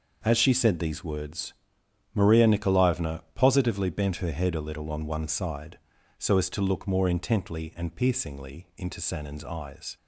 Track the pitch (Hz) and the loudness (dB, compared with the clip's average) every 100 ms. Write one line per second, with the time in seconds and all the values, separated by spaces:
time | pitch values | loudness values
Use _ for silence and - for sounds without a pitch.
0 | _ _ 107 117 - 120 113 85 82 76 | _ _ 0 2 4 4 2 2 -2 -2
1 | 80 76 76 71 - _ _ _ _ _ | -6 -6 -6 -10 -14 _ _ _ _ _
2 | _ 101 101 117 113 104 101 95 92 82 | _ 4 6 8 6 4 4 4 4 2
3 | 82 82 _ - 131 131 120 98 95 95 | -4 -4 _ 2 4 4 0 0 -2 0
4 | 98 - 90 76 92 82 76 76 78 78 | -2 -2 -4 0 -2 -2 -6 -8 -6 -4
5 | 78 78 78 - 90 73 78 - _ _ | -2 -2 -2 -4 -4 -6 -10 -18 _ _
6 | _ _ - 98 90 - 98 92 - 95 | _ _ 2 2 2 -2 0 0 0 0
7 | 92 87 - 107 - 82 80 - 85 - | 2 0 0 -2 0 -6 -6 -6 -6 -2
8 | 127 120 76 69 67 73 - - 90 - | -2 -2 -6 -8 -10 -12 -16 -8 -8 -6
9 | - 82 73 76 73 82 71 67 - - | -8 -6 -6 -8 -8 -8 -8 -12 -16 -16